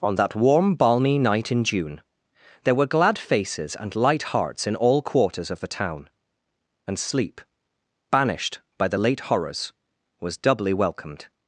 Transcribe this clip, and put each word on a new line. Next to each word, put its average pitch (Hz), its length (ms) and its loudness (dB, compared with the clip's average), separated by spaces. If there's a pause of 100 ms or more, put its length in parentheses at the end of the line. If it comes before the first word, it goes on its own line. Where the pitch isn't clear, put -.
On 202 120 0
that 98 200 0
warm, 151 400 4
balmy 131 420 4
night 110 340 2
in 120 120 2
June, 78 380 -4 (640)
there 131 120 4
were 139 100 2
glad 170 320 2
faces - 580 -4
and 104 200 -10
light 135 280 2
hearts 85 440 -4
in 107 80 0
all 131 260 2
quarters 95 480 0
of 90 100 -6
the 92 80 -8
town, 80 420 -6 (800)
and 95 100 -4
sleep, - 440 -4 (680)
banished 135 480 0 (180)
by 95 100 0
the 98 100 0
late 117 260 0
horrors, 80 520 -2 (480)
was 87 160 -6
doubly 107 360 0
welcomed. 82 540 -4 (220)